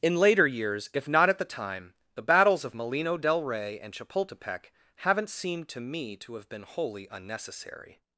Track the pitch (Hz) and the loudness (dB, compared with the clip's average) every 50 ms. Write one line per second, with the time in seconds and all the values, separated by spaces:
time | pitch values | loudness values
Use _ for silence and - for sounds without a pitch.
0 | - 165 175 170 190 208 226 196 165 143 127 113 110 104 101 104 - - - 143 | 2 2 4 6 6 6 8 8 6 4 4 -2 -2 -2 -2 -4 -6 -4 -6 -4
1 | 131 147 147 156 175 185 190 - - - - 127 107 98 95 95 92 90 _ _ | -2 2 6 6 6 6 4 0 -4 -8 -6 -8 -6 -6 -6 -8 -10 -14 _ _
2 | _ _ _ - 117 135 165 185 196 208 190 151 - 123 110 113 117 120 131 147 | _ _ _ -8 2 4 6 8 8 6 4 4 -2 -8 -8 -6 -6 -4 -4 -2
3 | 160 165 175 165 147 151 160 170 156 131 117 107 104 104 104 104 - 107 - - | -2 -2 -2 0 2 2 2 2 0 -2 -4 -4 -4 -6 -8 -10 -12 -14 -12 -14
4 | 117 _ - 190 196 190 - _ - 104 92 90 - _ _ _ _ _ _ _ | -14 _ -4 -4 -4 -4 -8 _ -8 -8 -8 -8 -10 _ _ _ _ _ _ _
5 | - 180 196 202 214 202 - - - 180 175 170 160 - - 127 120 127 151 165 | 0 2 2 2 0 -6 -10 -8 -6 -6 -6 -6 -8 -10 -10 -10 -8 -8 -8 -8
6 | 139 110 101 95 - - 117 110 104 _ 110 107 98 - - - 165 120 104 101 | -8 -8 -10 -14 -14 -14 -14 -14 -12 _ -14 -14 -14 -10 -6 -4 -4 -4 -6 -8
7 | 98 - 101 98 92 98 110 110 - - - - - - - - - - - _ | -12 -12 -14 -14 -10 -10 -10 -10 -10 -12 -14 -14 -14 -14 -14 -16 -16 -20 -20 _
8 | _ _ _ | _ _ _